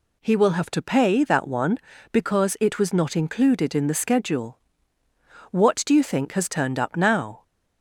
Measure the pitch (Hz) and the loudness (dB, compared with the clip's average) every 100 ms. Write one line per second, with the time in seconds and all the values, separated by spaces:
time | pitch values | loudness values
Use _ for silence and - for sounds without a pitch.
0 | _ _ - 220 208 175 170 - - 262 | _ _ 0 4 4 2 -2 -6 0 2
1 | 220 220 294 147 - 123 143 247 _ - | 2 2 2 0 0 -2 0 -2 _ -20
2 | - - - 202 196 - 214 - 196 185 | -4 -2 0 0 0 0 -2 0 0 0
3 | 156 170 156 - 269 240 147 151 143 156 | 0 -2 -4 0 2 2 0 0 -2 -2
4 | - 247 - 143 113 - _ _ _ _ | 0 -2 0 -6 -6 -14 _ _ _ _
5 | _ _ _ - - 180 220 - - 294 | _ _ _ -20 -8 2 2 2 2 2
6 | 269 151 139 190 180 - 131 131 123 165 | 2 -4 -2 -4 -4 -4 -2 -2 -4 0
7 | 196 214 110 107 _ _ _ _ | 0 0 -4 -14 _ _ _ _